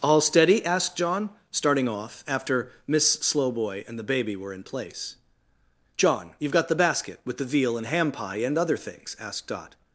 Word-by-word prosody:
"All 150 +2 +6
steady?" 165 +7 +6
asked 180 +1 +1
John, 185 +4 -1 0.2
starting 140 -3 +2
off, 105 0 -8
after 130 -2 -1
Miss 155 +1 +5
Slowboy 115 -8 -1
and 115 0 -10
the 110 - -8
baby 120 -4 -1
were 95 0 -9
in 95 0 -14
place. - - -8 0.8
"John, - - +2
you've 145 -1 -4
got 165 0 +3
the 165 - +1
basket 175 -4 +1
with 125 - -7
the 140 - -2
veal 130 -3 +1
and 115 - -7
ham 160 +2 +1
pie 95 -3 -7
and 135 +7 -1
other 170 -1 +1
things?" - - -11
asked - - -7
Dot. - - -9
140 Hz, 185 wpm, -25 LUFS, 115-165 Hz, 0.8 s, All